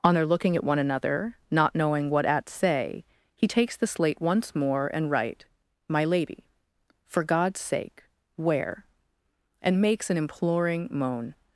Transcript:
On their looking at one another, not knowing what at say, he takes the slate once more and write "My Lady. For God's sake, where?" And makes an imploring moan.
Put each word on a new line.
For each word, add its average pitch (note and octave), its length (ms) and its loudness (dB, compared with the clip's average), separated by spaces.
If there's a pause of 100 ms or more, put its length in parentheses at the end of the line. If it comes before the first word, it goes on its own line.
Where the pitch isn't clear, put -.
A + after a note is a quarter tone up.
On F3 120 6
their D#3+ 100 4
looking F3 300 2
at - 80 0
one D3 160 2
another, C#3+ 580 -2 (140)
not D#3 240 2
knowing D3+ 340 0
what D3 160 2
at C#3+ 240 0
say, C#3 560 -2 (300)
he - 120 0
takes A#3+ 300 0
the A3+ 100 0
slate D#3+ 320 0
once F3+ 360 0
more C#3 320 0
and D#3 240 -2
write A#2 340 -2 (420)
"My D#3 180 0
Lady. E3+ 420 -2 (580)
For - 180 -2
God's E3+ 360 0
sake, - 440 -6 (320)
where?" D#3 500 -2 (760)
And F#3 200 2
makes G#3+ 280 0
an F3 80 2
imploring E3+ 760 -2
moan. B2+ 440 -4 (200)